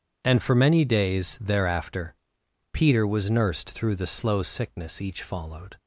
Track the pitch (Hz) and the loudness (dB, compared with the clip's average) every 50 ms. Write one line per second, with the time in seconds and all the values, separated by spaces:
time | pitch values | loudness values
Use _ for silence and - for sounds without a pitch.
0 | _ _ _ _ - 127 127 110 - - 127 123 127 147 165 165 151 120 117 107 | _ _ _ _ 2 2 2 2 4 2 4 4 6 6 6 4 4 4 2 2
1 | 101 92 92 95 90 - - - 104 98 104 101 95 90 87 85 - - - 92 | 2 2 0 0 -2 -4 -6 -6 -2 0 0 2 2 2 0 -2 -4 -6 -8 -8
2 | 85 82 - _ _ _ _ _ _ _ _ _ _ _ - - 160 151 127 113 | -8 -8 -14 _ _ _ _ _ _ _ _ _ _ _ -2 2 4 4 4 4
3 | 107 101 104 107 95 98 110 117 113 95 85 - - - - - - 113 101 90 | 2 2 0 0 0 0 2 2 2 0 -2 -4 -8 -10 -8 -4 -2 -2 -2 -2
4 | 92 - - - - 113 104 98 92 - - - 120 - _ 90 82 82 - - | -2 -4 -4 -2 0 0 0 0 0 -2 -4 -4 -6 -6 _ -10 -10 -8 -8 -6
5 | 98 98 92 - - - 98 87 80 80 80 80 92 95 - _ _ | -6 -6 -6 -8 -10 -8 -8 -8 -8 -10 -12 -12 -14 -16 -18 _ _